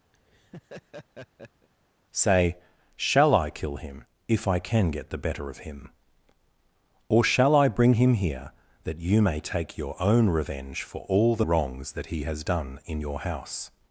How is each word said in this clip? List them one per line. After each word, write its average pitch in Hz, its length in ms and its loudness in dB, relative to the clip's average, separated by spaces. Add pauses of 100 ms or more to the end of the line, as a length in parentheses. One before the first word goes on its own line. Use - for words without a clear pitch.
(2000)
Say, 90 440 2 (400)
shall 143 380 2
I 78 160 2
kill 73 260 -8
him, 71 280 -12 (240)
if 107 200 0
I 90 100 2
can 95 320 2
get 73 200 -8
the - 80 -8
better 76 300 -4
of 65 100 -12
him, 71 340 -14 (1160)
or 117 160 4
shall 135 300 4
I 143 140 6
bring 120 260 4
him 123 200 4
here 76 380 -2 (320)
that 82 160 -6
you 95 220 4
may 80 180 2
take - 380 -6
your 71 240 -8
own 107 280 4
revenge 71 520 -4
for - 260 -12
all 110 280 4
the 107 100 0
wrongs 71 540 0
that 73 140 -8
he 76 160 -4
has 76 200 -6
done 71 420 -4
in 78 140 -6
your 73 240 -6
house?" - 500 -8 (200)